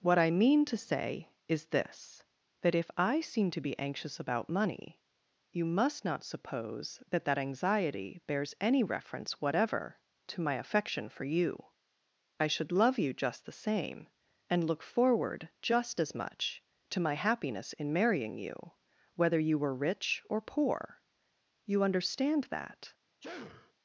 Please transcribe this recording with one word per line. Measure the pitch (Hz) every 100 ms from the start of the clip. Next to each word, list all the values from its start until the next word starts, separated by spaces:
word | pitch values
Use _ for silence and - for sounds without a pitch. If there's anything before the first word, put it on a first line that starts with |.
"What | 175 175
I | 165
mean | 170 240 294
to | 294 220
say | - 135 120 123 - _ -
is | 156 -
this, | 139 - - - - _ _ _ _
that | 180
if | 170 165 -
I | 185 302
seem | - - 190
to | 165
be | 139 -
anxious | 139 139 147 -
about | 139 120 -
money, | 180 208 - - - _ _ _ _ _
you | 170
must | 165 175 269 -
not | 185 151
suppose | - 143 - 127 110 117 - - -
that | 175
that | - 139
anxiety | 135 131 180 214 165 98 95 175
bears | - 143 143 -
any | 208 277
reference | 202 - - 127 107 -
whatever | 143 156 220 - - - _ _ -
to | -
my | 160
affection | 127 123 214 - - 107
for | -
you. | 139 165 170 - - _ _ _ _ _ _ _
I | 156
should | - 151
love | 175 233 262
you | 143
just | 131 131 -
the | -
same, | - - 214 139 - 165 _ _ _ _
and | 175
look | 160 160
forward | - - 254 226 117 - 165 _
just | - 233 233 -
as | 156
much | 117 - - - - _ _ _
to | 190
my | 165
happiness | 143 190 233 135 101 -
in | - 147
marrying | 160 233 175 110 110
you, | 92 - - _ _ _ _
whether | - 170 165
you | 156 151
were | 143 131
rich | 147 208 - - -
or | 214
poor. | - - 277 - - - _ _ _ _ _ _
You | - 202
understand | 196 185 - - 277 311
that?" | 247 78 69 - - _ _ _ - 349 226 - _ _